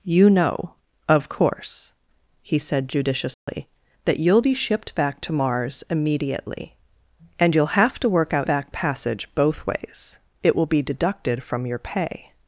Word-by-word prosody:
"You 190 Hz, +3 st, +7 dB
know, 175 Hz, -2 st, +2 dB, 0.3 s
of 155 Hz, -3 st, +4 dB
course," -, -, -2 dB, 0.5 s
he 155 Hz, -, 0 dB
said 140 Hz, -3 st, -2 dB
judiciously, 135 Hz, -2 st, -3 dB, 0.4 s
"that -, -, +1 dB
you'll 180 Hz, +8 st, +6 dB
be 265 Hz, +1 st, +2 dB
shipped 220 Hz, -4 st, -2 dB
back 145 Hz, -3 st, -1 dB
to 165 Hz, -, -2 dB
Mars 130 Hz, -2 st, -1 dB
immediately. 150 Hz, -3 st, -3 dB, 0.6 s
And 170 Hz, -1 st, +5 dB
you'll 155 Hz, +3 st, +2 dB
have 215 Hz, +6 st, +4 dB
to 240 Hz, -, +2 dB
work 165 Hz, -5 st, +1 dB
out 145 Hz, 0 st, 0 dB
back 145 Hz, -2 st, -1 dB
passage 130 Hz, -, -3 dB
both 150 Hz, +1 st, +1 dB
ways, -, -, -6 dB, 0.2 s
it -, -, +4 dB
will 165 Hz, -, +2 dB
be 150 Hz, -1 st, +2 dB
deducted 140 Hz, -3 st, -2 dB
from 125 Hz, 0 st, -4 dB
your 120 Hz, 0 st, -4 dB
pay." -, -, -6 dB
150 Hz, 155 wpm, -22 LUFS, 135-175 Hz, 0.6 s, You